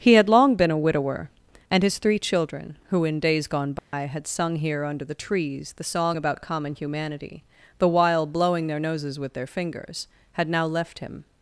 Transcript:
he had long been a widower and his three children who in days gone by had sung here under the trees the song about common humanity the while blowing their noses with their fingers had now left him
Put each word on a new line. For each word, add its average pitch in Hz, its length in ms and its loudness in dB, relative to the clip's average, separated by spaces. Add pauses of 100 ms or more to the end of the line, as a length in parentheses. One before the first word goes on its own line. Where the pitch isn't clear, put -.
he 240 120 8
had 214 140 8
long 247 280 6
been 175 160 4
a 156 80 0
widower 151 500 -2 (400)
and 185 140 4
his 196 160 0
three 214 180 2
children 156 560 -4 (160)
who 180 160 2
in 156 140 -2
days 156 260 2
gone 143 280 -4
by 143 380 -8
had 147 140 -8
sung 165 300 -2
here 151 280 -2
under 147 220 -6
the 151 80 -8
trees 147 640 -4
the 170 60 -12
song 170 340 -2
about 147 260 -2
common 151 320 -6
humanity 151 680 -8 (360)
the 180 100 4
while 170 360 4
blowing 165 420 0
their 151 120 -2
noses 147 400 -4
with 139 140 -6
their 131 120 -6
fingers - 640 -8 (280)
had 160 160 -2
now 165 180 0
left 165 320 -4
him - 240 -12 (180)